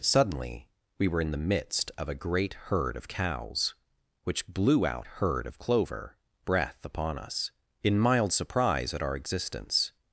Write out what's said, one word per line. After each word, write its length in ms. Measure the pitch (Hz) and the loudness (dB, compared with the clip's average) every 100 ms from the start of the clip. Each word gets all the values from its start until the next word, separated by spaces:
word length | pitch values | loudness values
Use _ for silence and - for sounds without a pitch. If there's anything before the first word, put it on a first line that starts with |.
Suddenly 640 | - 135 120 71 62 58 - _ _ _ | 4 4 4 0 -6 -10 -16 _ _ _
we 100 | 98 | 2
were 140 | 82 | 4
in 80 | 80 | 2
the 180 | 73 80 | 0 2
midst 440 | 101 - - - | 0 0 -4 -4
of 140 | - 76 | -4 -6
a 60 | |
great 400 | 69 85 90 98 | -4 -2 0 0
herd 420 | - - 92 65 58 | -4 -2 0 0 -4
of 100 | - | -8
cows, 680 | - 92 65 55 - - - _ _ _ _ | -4 -2 -2 -6 -4 -4 -6 _ _ _ _
which 240 | - - - | -4 -4 -4
blew 360 | 92 104 147 | 2 4 4
out 240 | 82 62 - | 2 -2 -10
herd 420 | - 95 64 58 | -2 0 0 -4
of 100 | - | -8
clover 600 | - 120 87 - 52 _ _ _ | 0 2 2 -4 -12 _ _ _
breath 400 | - 92 71 - | 0 0 0 -6
upon 320 | - - 80 71 | -10 -4 -4 -4
us, 360 | - - - _ _ _ | -8 -8 -8 _ _ _
in 160 | 104 104 | 2 4
mild 360 | 120 127 104 | 4 4 2
surprise 600 | - 87 123 123 71 62 | 0 0 0 2 2 -2
at 100 | 80 | -4
our 120 | 71 | -4
existence. 800 | 69 - 92 - - 50 - - _ _ | -4 -4 -4 -4 -8 -2 -2 -2 _ _